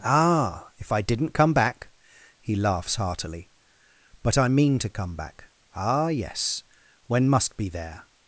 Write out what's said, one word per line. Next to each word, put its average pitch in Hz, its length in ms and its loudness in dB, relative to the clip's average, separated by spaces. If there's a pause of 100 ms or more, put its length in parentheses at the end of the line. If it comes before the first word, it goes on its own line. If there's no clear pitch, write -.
Ah, 147 760 2
if - 120 -8
I 107 120 0
didn't 120 340 -2
come 156 180 4
back!" 123 380 0 (500)
He 107 140 -4
laughs 98 400 0
heartily. 87 560 -6 (720)
"But 117 160 2
I 127 80 4
mean 139 320 4
to 107 100 -4
come 90 280 -8
back. 78 300 -14 (280)
Ah, 123 320 0
yes! - 560 -6 (440)
When 127 220 2
must 131 280 0
be 101 120 -4
there. 85 400 -12 (180)